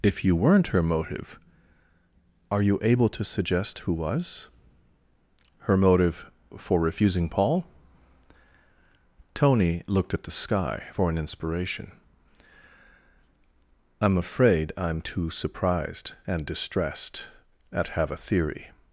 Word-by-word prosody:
If 100 -3 +2
you 95 -3 +4
weren't 175 - +6
her 95 - +2
motive 80 -1 -3 1.1
are 100 0 +1
you 100 -1 +3
able 120 +2 +5
to 110 - -6
suggest 95 -1 -2
who 90 - -2
was?"" 85 - -3 1.1
Her 95 - +2
motive 90 -3 +4 0.3
for 90 - 0
refusing 85 0 +1
Paul?" 155 - +1 1.7
Tony 105 - +3
looked 95 -3 0
at - - -2
the - - -10
sky - - -1
for 90 - 0
an 80 - -2
inspiration." 80 +3 -4 2.1
I'm 100 -3 +4
afraid 90 -3 +3
I'm 85 -3 -3
too 85 -1 -4
surprised 90 +1 -3
and 85 -5 -3
distressed - - -3 0.4
at - - -2
have - - -1
a - - -6
theory." - - -2
90 Hz, 115 wpm, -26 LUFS, 85-100 Hz, 2.1 s, weren't